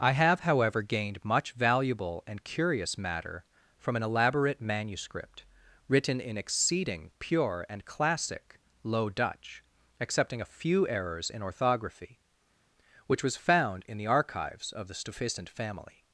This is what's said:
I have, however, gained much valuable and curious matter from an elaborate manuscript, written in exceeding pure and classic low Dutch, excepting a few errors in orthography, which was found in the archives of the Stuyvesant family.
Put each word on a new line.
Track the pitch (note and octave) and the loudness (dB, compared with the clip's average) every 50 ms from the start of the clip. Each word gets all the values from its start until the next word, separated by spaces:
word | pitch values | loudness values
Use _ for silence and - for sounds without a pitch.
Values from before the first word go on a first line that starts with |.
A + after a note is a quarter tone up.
| B2 | 4
I | B2+ C3 | 4 6
have, | C#3 D#3+ E3 F3+ - | 6 6 6 6 4
however, | - E3+ D3+ C3 A2+ A2 - A2+ | 4 4 4 6 4 4 2 0
gained | G#2 G#2 A2 G#2+ G#2 G#2 G2+ F#2 - | -2 0 -2 0 0 -2 -6 -6 -2
much | G#2+ A2 C#3 - - | 2 2 2 2 0
valuable | - A#2+ B2 A#2 A#2+ C3 C#3 C3 B2 G2 F#2+ F2 E2+ F2+ _ | -4 2 4 4 4 4 2 0 -2 -2 -2 -4 -6 -6 _
and | - G#2 G2+ _ | -10 -12 -10 _
curious | - - - E3 F3 D#3 A2 F2 - - | -8 -2 0 0 0 0 0 -2 -4 -4
matter | - G2 F2 E2+ E2 E2 E2 E2+ E2+ _ _ _ _ _ _ _ | -4 -4 -4 -4 -4 -6 -8 -12 -12 _ _ _ _ _ _ _
from | _ - - B2 | _ -4 -2 -2
an | A#2 | 0
elaborate | A2 A2 A2+ A#2 A#2 B2 C#3 D3 C#3 C#3 C#3+ - | -2 0 2 4 4 4 4 4 0 0 -2 -2
manuscript, | A2 G#2+ G#2 G#2 G#2+ G#2+ F#2+ - - - - E2+ - - _ - - _ _ _ _ - - _ _ | -4 -4 -2 -2 -4 -6 -8 -10 -10 -10 -10 -12 -12 -12 _ -20 -20 _ _ _ _ -20 -20 _ _
written | - B2+ C3+ - - C3 B2+ | 2 2 4 4 2 -2 -2
in | - A#2+ G#2+ G#2 | -4 -6 -6 -6
exceeding | - - - - - - F3 F#3 F#3 B2 F#2+ E2 D#2 E2+ _ _ | -4 -2 0 2 2 2 2 0 -2 -2 -4 -6 -10 -16 _ _
pure | - - E3+ E3 C#3+ A2 F2+ F2 E2+ - | -4 0 2 2 2 2 0 -4 -6 -8
and | G#2 G2+ - | -10 -12 -12
classic | - - - D3+ D#3 E3+ D3+ - - - - _ _ - _ _ _ _ _ - | -14 -4 0 0 0 2 0 -2 -6 -6 -10 _ _ -20 _ _ _ _ _ -4
low | A2 A2 A2+ A2 G#2 | -2 0 0 0 0
Dutch, | G2 - A#2+ F#2 - - - - - - _ _ _ _ _ _ _ _ | 0 0 0 0 -2 -8 -16 -18 -18 -18 _ _ _ _ _ _ _ _
excepting | A#2+ - - - C3+ - C3 A#2 | -6 -2 0 0 0 0 -2 -8
a | G#2 | -8
few | - - - - D#3+ F3+ G3 F#3+ | -10 -10 -6 -2 0 2 2 2
errors | - A#2+ G2+ F2+ F2 E2 E2 E2+ - | 2 0 -2 -2 -4 -6 -4 -6 -6
in | - A2 G2+ | -6 -6 -8
orthography, | F#2+ F2 - C3 B2 B2 A#2 G#2+ F2+ - - F2 - - _ _ _ _ _ _ _ _ _ _ _ _ _ _ _ _ - _ | -8 -4 2 2 2 2 2 -2 -8 -10 -12 -16 -18 -18 _ _ _ _ _ _ _ _ _ _ _ _ _ _ _ _ -20 _
which | - C3+ - | 0 0 2
was | - C3 - | 2 -2 -2
found | - - - F3 F3 D3 G#2+ F#2 F#2 - | 0 4 4 4 6 4 0 -2 -6 -10
in | - A2 G#2 | -10 -8 -4
the | G#2 | 2
archives | A2 B2 C#3+ D3+ - - - D#2 D2 - - - - | 4 4 4 4 2 -4 -6 -6 -6 -8 -10 -14 -12
of | - - G2+ | -10 -10 -10
the | F#2 F#2+ | -10 -10
Stuyvesant | - - - - - B2+ A#2 - - F2+ - | -10 -10 -10 -6 -4 -4 -4 -4 -6 -10 -12
family. | - - A2+ G#2+ G2+ E2+ - - - _ _ _ | -8 -6 -6 -6 -6 -10 -12 -16 -20 _ _ _